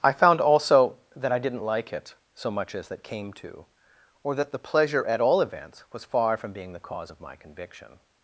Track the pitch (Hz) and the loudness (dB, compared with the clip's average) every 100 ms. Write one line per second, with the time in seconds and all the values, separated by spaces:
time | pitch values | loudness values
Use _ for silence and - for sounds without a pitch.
0 | 139 139 180 165 147 147 - 139 127 - | 2 6 6 6 4 4 6 6 6 0
1 | _ 143 127 123 127 123 107 110 113 85 | _ -8 -2 -2 -2 -4 -2 -4 -4 -10
2 | - - _ - 120 101 95 101 85 95 | -12 -20 _ -10 -6 -6 -6 -10 -10 -14
3 | - 110 101 95 87 80 - _ _ _ | -10 -12 -12 -14 -16 -16 -20 _ _ _
4 | _ _ 143 135 143 131 - 156 151 143 | _ _ -6 -4 -4 -6 0 2 2 0
5 | 110 113 117 185 135 80 73 - - 113 | 0 2 4 2 0 -4 -16 -20 -18 -18
6 | - 123 113 110 107 98 92 87 - 90 | -4 0 0 -2 -6 -12 -14 -14 -12 -12
7 | 82 80 76 71 78 76 87 - 53 87 | -12 -14 -18 -18 -18 -16 -16 -16 -20 -20
8 | _ _ | _ _